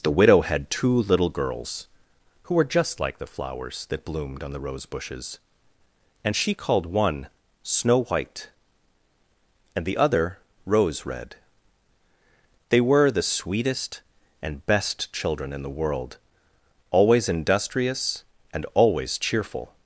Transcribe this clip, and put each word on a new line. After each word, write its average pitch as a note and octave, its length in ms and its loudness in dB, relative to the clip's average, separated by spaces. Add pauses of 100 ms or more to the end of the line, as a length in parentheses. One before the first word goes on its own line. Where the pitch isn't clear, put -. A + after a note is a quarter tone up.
The D2+ 80 2
widow F#2+ 300 8
had D2 300 -4
two B2 320 2
little F2+ 260 2
girls B1+ 580 -6 (560)
who F3+ 120 -4
were E3 100 4
just - 340 -2
like C#2 200 -4
the C2+ 80 -8
flowers B1+ 640 -10
that - 160 -6
bloomed C#2+ 360 -6
on C#2+ 100 -8
the C#2 80 -8
rose C2+ 260 -8
bushes, - 520 -12 (880)
and G#2+ 120 0
she G3+ 200 -2
called G2 320 0
one E2+ 400 -2 (360)
Snow A#2+ 420 2
white, - 440 -6 (1300)
and F2 100 -2
the F#2 120 -4
other F#2+ 420 0 (260)
Rose G2 400 0
red. B1 300 -10 (1300)
They B2 120 6
were C#3 300 4
the F#2+ 100 0
sweetest A#2 800 -4 (400)
and D2 240 -10
best - 480 0
children D2 400 -4
in C#2 80 -8
the C#2 80 -8
world, C#2 480 -4 (720)
always G#2+ 400 6
industrious G2 960 -2 (280)
and D#2 220 -6
always F2+ 460 4
cheerful. - 560 -6 (100)